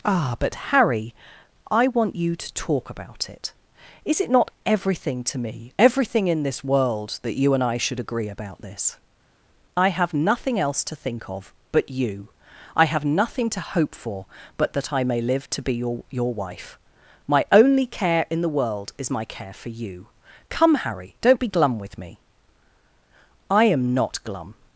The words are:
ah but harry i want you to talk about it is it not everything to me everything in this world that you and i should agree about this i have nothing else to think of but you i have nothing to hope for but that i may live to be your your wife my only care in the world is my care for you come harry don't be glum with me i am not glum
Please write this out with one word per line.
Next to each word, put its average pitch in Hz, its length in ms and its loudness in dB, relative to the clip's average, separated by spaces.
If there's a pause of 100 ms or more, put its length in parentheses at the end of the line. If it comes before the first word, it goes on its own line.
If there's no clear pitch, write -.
ah 160 360 0
but - 160 -2
harry 117 580 0 (560)
i 233 180 4
want 233 280 0
you 170 200 0
to - 180 -12
talk - 360 -2
about - 400 -10
it - 240 -12 (500)
is - 160 -2
it 311 120 -2
not 247 180 4 (160)
everything 175 600 0
to - 120 -4
me 113 400 -6
everything 233 500 4
in 160 140 2
this 139 220 -4
world 127 580 0
that 117 160 -4
you 139 160 4
and 131 100 2
i 120 140 0
should 117 220 -4
agree 117 280 -4
about 101 360 -10
this - 340 -6 (800)
i 185 140 4
have 175 240 -2
nothing 214 440 0
else 143 280 -2
to 151 100 -8
think 117 320 -6
of 98 260 -10 (160)
but - 200 2
you 110 400 -4 (480)
i 160 80 6
have 143 180 -2
nothing 214 460 0
to 196 100 -6
hope 160 340 -2
for 98 320 -8 (300)
but 131 160 0
that - 180 -4
i 135 140 0
may 123 160 0
live 127 300 -2
to - 120 -6
be 127 120 -2
your 120 360 -4
your 123 240 -2
wife 92 440 -10 (500)
my - 240 4
only 262 340 8
care 170 440 0
in 165 100 0
the 165 160 -2
world 107 420 -2
is - 120 -8
my 113 160 -2
care 98 280 -14
for - 140 -14
you 107 400 -10 (400)
come 330 280 4
harry 95 440 -8
don't 254 200 6
be 247 80 -2
glum 143 300 2
with 101 200 -10
me 92 240 -14 (1300)
i 214 160 4
am 127 280 2
not 123 300 -2
glum 95 320 -10 (200)